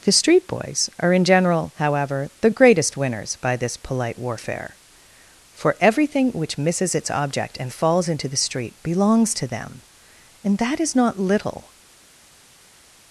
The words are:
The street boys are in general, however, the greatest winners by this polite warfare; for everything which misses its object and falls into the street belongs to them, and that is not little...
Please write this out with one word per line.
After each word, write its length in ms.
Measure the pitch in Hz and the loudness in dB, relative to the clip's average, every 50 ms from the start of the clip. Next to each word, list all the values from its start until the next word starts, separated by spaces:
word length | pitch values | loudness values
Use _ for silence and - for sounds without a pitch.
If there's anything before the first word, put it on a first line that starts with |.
| - | 2
The 80 | 208 | 2
street 360 | - - - - 339 370 - | 2 2 4 6 4 4 4
boys 420 | - - - - - 143 - - - - - | 0 -8 -8 -8 -8 -4 -4 -4 -4 -4 -2
are 140 | - 175 180 | 0 2 4
in 100 | 185 180 | 4 6
general, 500 | 175 185 185 185 180 170 165 156 151 - | 6 6 6 6 4 2 0 -2 -6 -6
however, 560 | - 156 147 143 143 143 135 139 135 139 151 - - | -2 -2 0 0 0 -2 -2 -4 -6 -6 -8 -6 0
the 80 | - 226 | 0 0
greatest 480 | 226 - 262 247 226 165 139 - - | 4 6 6 6 8 6 2 -2 -2
winners 400 | 139 139 131 117 104 - - - - | -2 -4 -2 -2 -6 -8 -10 -10 -6
by 160 | - 127 127 120 | -4 -4 -2 -2
this 180 | 123 117 - | -4 -6 -6
polite 420 | - - - 135 127 123 117 - - | -10 -8 -6 -4 -4 -4 -4 -6 -6
warfare; 600 | 123 123 113 110 - - - - - - - - - _ - - - - - - - - - - _ _ | -6 -6 -6 -6 -8 -8 -8 -8 -10 -14 -16 -20 -20 _ -20 -20 -20 -20 -20 -20 -20 -20 -20 -20 _ _
for 240 | _ - - 156 143 - | _ -4 -2 -2 0 4
everything 520 | 175 214 220 302 302 285 - 277 262 254 | 2 2 4 2 -2 0 0 0 0 0
which 260 | - - 156 - - | 0 -4 -6 -6 -4
misses 380 | - 143 165 175 - 185 165 - | -4 -2 -2 -2 -2 -4 -2 -2
its 160 | 151 - - | -4 -4 -4
object 480 | - 135 147 143 135 123 107 - - | -4 -2 -4 -2 -4 -6 -6 -6 -8
and 160 | - 131 127 - | -10 -10 -10 -4
falls 340 | - 170 160 165 185 170 | -2 0 2 2 2 0
into 220 | 170 160 139 - 135 | -2 -4 -4 -6 -6
the 80 | 139 | -4
street 380 | - - - - 131 120 107 - - - | -4 -4 -4 -4 -6 -8 -8 -10 -8 -6
belongs 500 | 156 170 185 202 208 226 226 226 208 - | -4 0 2 2 4 4 4 4 2 0
to 140 | - 151 | -4 -4
them, 340 | 120 117 110 - - - 131 - _ - - - - - - - - - - - | -6 -6 -8 -8 -12 -16 -18 -20 _ -20 -20 -20 -20 -20 -20 -20 -20 -20 -6 -2
and 160 | 202 202 196 | 0 0 0
that 200 | 233 240 302 320 | 0 -2 0 -2
is 160 | 330 294 - | -2 0 2
not 240 | 254 247 226 - 196 | 2 2 2 0 -2
little... 540 | 196 185 202 208 - - - - - - - - - - - - - - - - - - - - - _ - _ - _ _ - - - _ _ _ _ | 0 0 0 0 -2 -6 -10 -10 -18 -18 -20 -20 -20 -20 -20 -20 -20 -20 -20 -20 -20 -20 -20 -20 -20 _ -20 _ -20 _ _ -20 -20 -20 _ _ _ _